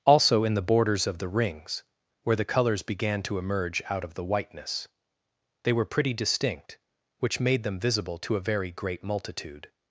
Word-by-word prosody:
Also 140 -6 +8
in 110 -1 +2
the 100 - 0
Borders 105 -1 +4
of 85 - -4
the 95 - -4
Rings, 95 -6 -2 0.4
where 115 - +3
the 110 -1 -1
Colours 115 -4 +2
began 105 -1 -2
to 100 +1 -3
emerge 90 -2 -2
out 95 -2 -3
of 85 -2 -10
the 90 - -6
whiteness, 100 +2 -3 0.7
they 120 - +3
were 115 -1 +2
pretty 145 +1 +1
distinct, 115 - -1 0.4
which - - 0
made 130 0 +3
them 105 -4 -4
visible 105 -6 0
to 110 +6 -2
a 100 - -1
very 95 -2 -1
great 90 0 -6
multitude. 100 -7 -7
105 Hz, 180 wpm, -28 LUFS, 95-115 Hz, 0.7 s, Also